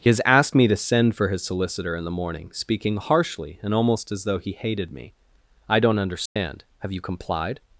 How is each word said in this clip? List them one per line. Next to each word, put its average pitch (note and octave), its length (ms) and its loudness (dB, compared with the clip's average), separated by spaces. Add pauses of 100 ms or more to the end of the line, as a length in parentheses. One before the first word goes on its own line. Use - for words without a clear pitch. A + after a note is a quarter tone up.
"He - 80 6
has A#2 180 6
asked C3 300 4
me B2 140 6
to G2+ 80 4
send A#2 400 2
for G2 100 0
his F#2+ 160 -2
solicitor F2+ 540 -4
in E2+ 80 -6
the F2 140 -4
morning, E2 340 -6
speaking G#2+ 460 -2
harshly G2+ 680 -2
and G#2 120 -2
almost A#2 380 2
as F#2 120 -6
though G2 140 0
he F#2+ 140 -6
hated G2 400 -6
me..." B1+ 220 -16 (560)
"I A2 100 6
don't A2 180 4
understand. F#2 640 -4 (160)
Have G2 120 -6
you F2+ 80 -6
complied?" F2 640 -6 (180)